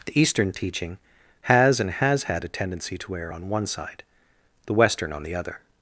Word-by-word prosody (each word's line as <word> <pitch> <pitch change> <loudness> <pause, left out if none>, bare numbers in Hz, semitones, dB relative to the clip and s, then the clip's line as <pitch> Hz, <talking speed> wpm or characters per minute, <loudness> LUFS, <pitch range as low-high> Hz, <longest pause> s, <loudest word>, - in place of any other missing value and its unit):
The 150 - 0
Eastern 115 -11 +4
teaching 90 -1 -6 0.5
has 130 +1 +6
and 100 -4 -1
has 135 +7 +2
had 85 0 -3
a 85 - -8
tendency 90 -1 -6
to 95 - -8
err 85 -2 -8
on 85 +4 -11
one 105 -1 -1
side, - - -7 0.6
the - - -3
Western - - +4
on 75 0 -9
the 85 +3 -7
other. 90 - -7
95 Hz, 195 wpm, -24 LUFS, 85-120 Hz, 0.6 s, has